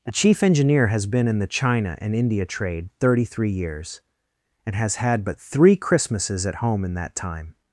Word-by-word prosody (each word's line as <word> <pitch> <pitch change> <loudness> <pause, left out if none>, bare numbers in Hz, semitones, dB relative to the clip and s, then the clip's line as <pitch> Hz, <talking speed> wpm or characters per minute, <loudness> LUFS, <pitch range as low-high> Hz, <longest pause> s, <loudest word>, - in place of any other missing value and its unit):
The - - -9
Chief 210 +1 +4
Engineer 145 - +4
has 105 -1 -1
been 120 +4 0
in 110 -2 0
the 100 - -2
China 115 - -1
and 110 0 -4
India 115 -4 0
trade 90 -1 -6
thirty 125 -2 +3
three 110 0 -4
years, 85 -4 -7 0.7
and 110 - -6
has 110 0 -1
had 120 -4 -1
but - - -7
three 175 +8 +6
Christmases 110 - -1
at 95 - -6
home 110 -5 -1
in 90 - -6
that 85 -1 -8
time 80 -4 -8
110 Hz, 195 wpm, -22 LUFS, 95-125 Hz, 0.7 s, three